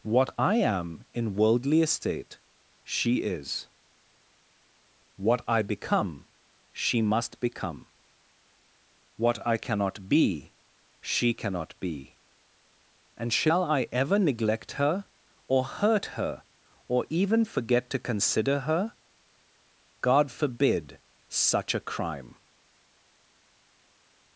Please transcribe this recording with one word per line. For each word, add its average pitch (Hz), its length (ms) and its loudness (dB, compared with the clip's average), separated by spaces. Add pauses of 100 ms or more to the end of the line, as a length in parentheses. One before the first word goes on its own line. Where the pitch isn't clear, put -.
What 120 320 2
I 151 200 2
am 95 480 0 (100)
in 113 220 -2
worldly 120 480 4
estate, 87 560 -4 (440)
she - 340 0
is. 82 500 -6 (1500)
What 113 320 2
I 113 140 2
become, 104 640 -2 (460)
she - 320 0
must 110 360 0
become. 85 460 -6 (1300)
What 117 300 0
I 117 120 2
cannot 101 520 -2
be, 110 440 2 (480)
she - 340 -2
cannot 92 440 -6
be. 76 380 -8 (1000)
And 120 160 -4
shall 170 320 2
I 147 280 2
ever 139 260 2
neglect 113 640 0
her, 170 240 0 (420)
or 131 180 2
hurt 208 520 0
her, 80 240 -4 (460)
or 123 240 0
even 196 340 2
forget 120 480 0
to 127 80 -2
consider 120 640 0
her? 160 320 -2 (1080)
God 139 300 4
forbid 107 680 0 (280)
such - 480 -2
a 107 60 -2
crime!" 76 580 -6 (2000)